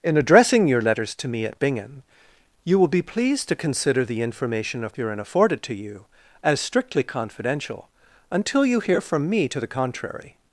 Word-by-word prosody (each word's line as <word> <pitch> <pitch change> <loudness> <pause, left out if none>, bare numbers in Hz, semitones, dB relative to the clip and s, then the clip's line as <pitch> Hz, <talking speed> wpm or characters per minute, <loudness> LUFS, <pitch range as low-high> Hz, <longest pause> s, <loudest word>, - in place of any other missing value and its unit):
In 165 -2 +1
addressing 225 - +7
your 125 -4 +3
letters 110 -1 0
to 145 - -8
me 115 -2 -4
at - - -9
Bingen, 135 -1 -3 0.6
you 190 +3 +3
will 180 - +6
be 180 -1 0
pleased 255 +5 -1
to 175 - +1
consider 140 -4 0
the 115 -1 -4
information 115 0 -4
of 110 - -9
herein 110 -5 -6
afforded 185 - +1
to 120 - -6
you 105 -2 -12 0.4
as 150 -2 +2
strictly 250 0 -1
confidential, 125 +4 -6 0.4
until 210 +10 +1
you 245 -3 +2
hear 185 -4 +1
from 155 -1 -2
me 205 -8 +1
to - - -6
the 115 - -5
contrary. 130 -1 -7
135 Hz, 180 wpm, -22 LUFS, 115-185 Hz, 0.6 s, addressing